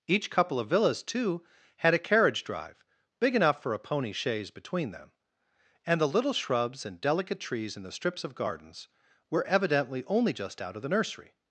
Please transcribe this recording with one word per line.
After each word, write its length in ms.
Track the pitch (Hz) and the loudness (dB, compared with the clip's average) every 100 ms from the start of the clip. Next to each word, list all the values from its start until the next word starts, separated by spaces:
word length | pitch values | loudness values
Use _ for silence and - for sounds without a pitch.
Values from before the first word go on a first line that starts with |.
| - | 0
Each 220 | 202 - | 0 2
couple 300 | - 175 127 | 2 2 0
of 100 | 107 | 2
villas, 340 | 185 196 120 | 4 4 0
too, 400 | - 240 220 170 _ _ _ _ | -4 -2 -2 -2 _ _ _ _
had 160 | 165 | 2
a 60 | 165 | 2
carriage 440 | - 220 180 117 | 4 4 4 2
drive, 400 | - 87 78 _ _ _ _ _ | -6 -8 -8 _ _ _ _ _
big 160 | 254 | 0
enough 260 | 233 160 139 | 4 4 2
for 120 | 131 | -2
a 60 | 107 | -4
pony 320 | - 147 120 | -2 -2 -2
chaise 400 | - 131 110 95 | -2 -2 -2 -6
between 400 | - - 180 135 | -12 -6 -4 -4
them, 200 | 90 73 _ _ _ _ _ _ _ | -8 -18 _ _ _ _ _ _ _
and 140 | - 170 | 0 2
the 80 | 151 | 4
little 260 | 202 277 | 2 0
shrubs 520 | - - 123 120 135 | -2 0 0 0 -4
and 160 | 107 87 | -10 -4
delicate 380 | 143 165 185 190 | 0 0 -2 -8
trees 360 | - 120 110 | -4 -4 -4
in 80 | 101 | -8
the 80 | 92 | -12
strips 320 | - 180 180 | -4 -4 -4
of 120 | 151 | -10
gardens 520 | 131 101 80 80 82 - _ _ _ _ | -4 -4 -4 -12 -20 -20 _ _ _ _
were 160 | 160 - | -2 2
evidently 560 | 190 190 143 127 131 - | 2 4 0 0 -6 0
only 260 | 214 233 | 2 2
just 280 | 120 98 - | 0 -6 -6
out 140 | 92 | -8
of 60 | 101 | -6
the 80 | 135 | -2
nursery. 440 | 202 - - 85 _ _ | -2 -2 -8 -18 _ _